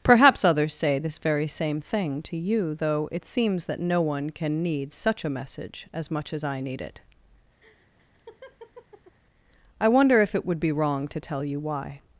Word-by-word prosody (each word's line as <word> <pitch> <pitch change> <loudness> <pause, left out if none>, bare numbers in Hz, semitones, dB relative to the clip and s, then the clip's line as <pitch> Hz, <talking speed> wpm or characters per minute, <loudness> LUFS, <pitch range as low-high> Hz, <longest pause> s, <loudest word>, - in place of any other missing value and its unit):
Perhaps 255 +1 +9
others 155 -4 +4
say 150 -2 +1
this 155 +2 -5
very 155 -1 0
same 150 0 -3
thing 150 -4 -3
to 170 - -8
you 180 -1 -1
though 150 -1 -1
it 170 0 -6
seems 210 -9 0
that - - -5
no 175 0 +1
one 150 -1 -2
can 155 0 -3
need 145 -5 -3
such 220 +7 -1
a 155 - -2
message 135 -1 -9
as 160 -1 -6
much 155 -1 -5
as 155 -1 -5
I 140 -2 -3
need 130 0 -7
it. - - -12 2.8
I 220 - +4
wonder 255 -1 +7
if 205 0 +1
it 195 - -1
would 175 -3 -2
be 160 -1 +1
wrong 145 -2 -1
to 155 - -7
tell 145 -2 -6
you 145 0 -4
why? 145 -2 -6
155 Hz, 180 wpm, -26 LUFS, 145-175 Hz, 2.8 s, Perhaps